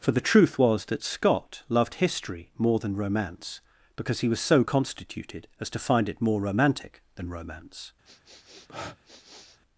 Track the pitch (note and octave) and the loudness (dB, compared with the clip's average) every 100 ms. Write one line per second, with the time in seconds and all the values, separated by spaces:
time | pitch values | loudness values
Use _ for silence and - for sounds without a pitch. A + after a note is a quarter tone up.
0 | - A#2+ - A3 F3 - B2 G#2+ - A#2 | 2 0 6 6 6 6 4 4 -2 -6
1 | - - G#3 A#2 - - _ A#2 A#2 - | -6 0 2 2 -4 -20 _ 0 0 0
2 | F3+ - - F2 E2+ - A#2 A2 G2+ G2 | -2 -2 -10 -12 -12 -2 0 2 -2 -4
3 | G2+ G#2 F#2 E2+ - - _ _ _ - | -2 -2 -2 -8 -16 -16 _ _ _ -10
4 | - A#2 A#2+ A#2 - D3+ A#2+ C#3 C3+ - | -4 -2 0 -2 4 4 4 0 -2 -8
5 | - - - E2+ - _ A2 - - A#2+ | -12 -12 -12 -14 -16 _ -8 -8 0 2
6 | G#2 - A2+ G#2+ G2+ G2+ C#3+ C3+ - - | 2 -2 0 0 0 2 2 0 -10 -20
7 | _ - F2 E2+ D#2+ D#2 E2 - - _ | _ -12 -10 -10 -10 -14 -16 -20 -20 _
8 | _ - _ - _ - - - - - | _ -20 _ -20 _ -20 -18 -14 -14 -14
9 | _ - - - - _ _ | _ -20 -20 -20 -20 _ _